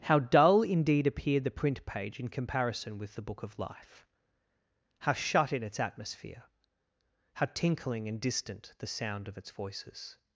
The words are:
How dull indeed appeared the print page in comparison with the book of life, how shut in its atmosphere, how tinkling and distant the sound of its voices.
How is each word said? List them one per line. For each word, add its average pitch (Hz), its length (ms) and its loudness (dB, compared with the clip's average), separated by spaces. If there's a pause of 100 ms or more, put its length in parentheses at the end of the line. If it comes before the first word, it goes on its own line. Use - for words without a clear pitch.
How 156 180 6
dull 160 440 8
indeed 151 420 2
appeared 139 380 2
the 131 80 -2
print - 340 -2
page 104 340 -8
in 123 80 -6
comparison 120 720 -4
with 101 180 -10
the 117 60 -8
book 107 220 -8
of 107 160 -10
life, - 460 -10 (960)
how 147 140 0
shut - 400 2
in 123 100 -2
its 107 160 -6
atmosphere, - 640 -8 (920)
how 147 100 2
tinkling 127 640 -2
and 110 120 -4
distant - 600 -4
the - 80 -8
sound 101 400 -6
of 98 100 -12
its - 140 -16
voices. - 680 -12 (180)